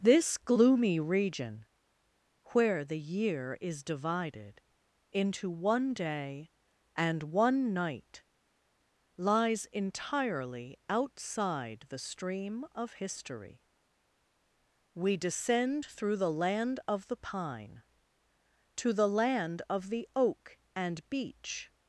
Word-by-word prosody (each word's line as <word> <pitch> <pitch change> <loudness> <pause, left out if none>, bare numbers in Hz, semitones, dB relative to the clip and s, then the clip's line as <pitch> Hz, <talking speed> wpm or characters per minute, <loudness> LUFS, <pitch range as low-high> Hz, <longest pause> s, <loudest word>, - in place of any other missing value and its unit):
This 270 +9 +8
gloomy 240 -6 +7
region, 150 - -1 0.9
where 220 -10 +5
the 155 +2 -5
year 155 -5 -2
is 165 -6 -6
divided 155 - -4 0.5
into 195 0 0
one 220 +10 +2
day 150 - -5 0.5
and 165 0 +1
one 230 - +3
night, 175 - -4 0.9
lies 220 +3 +3
entirely 185 - -3
outside 180 - -2
the 135 - -9
stream 195 - -5
of 230 0 -6
history. 135 - -9 1.3
We 195 +3 +2
descend 245 - +1
through 210 -7 -2
the 190 -5 +1
land 205 +10 0
of 205 -1 -1
the 245 - -4
pine 145 - -8 0.9
to 240 -2 +1
the 210 0 +5
land 210 -6 +1
of 195 +1 -2
the 230 0 -3
oak 260 -2 +1
and 175 -3 -3
beech. 275 - -6
190 Hz, 100 wpm, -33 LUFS, 155-225 Hz, 1.3 s, This